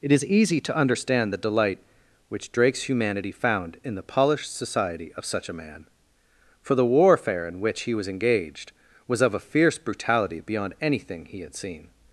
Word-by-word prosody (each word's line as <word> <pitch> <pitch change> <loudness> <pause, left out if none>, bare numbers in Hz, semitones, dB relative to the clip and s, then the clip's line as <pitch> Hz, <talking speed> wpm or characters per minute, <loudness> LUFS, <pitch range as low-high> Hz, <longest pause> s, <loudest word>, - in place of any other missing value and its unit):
It 145 - -2
is 145 -1 +5
easy 200 -5 +4
to - - -4
understand 125 -6 +1
the 100 - -3
delight 105 -3 0 0.5
which - - -10
Drake's 125 +1 +3
humanity 105 -6 -2
found 100 -9 -2
in 125 -7 -7
the 95 - -10
polished 140 +3 +1
society 85 -1 -4
of - - -10
such - - -5
a - - -7
man. 80 -1 -15 0.7
For - - -1
the 130 -2 +4
warfare 130 - +5
in 90 +2 -11
which 110 +2 -2
he 120 - -3
was 105 -3 -4
engaged 95 -5 -1 0.4
was 125 0 -1
of 125 -4 +4
a 105 - -3
fierce 160 +1 +3
brutality 110 -5 -1
beyond 100 +1 -6
anything 145 -7 -3
he - - -14
had - - -15
seen. - - -11
115 Hz, 185 wpm, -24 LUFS, 95-135 Hz, 0.7 s, is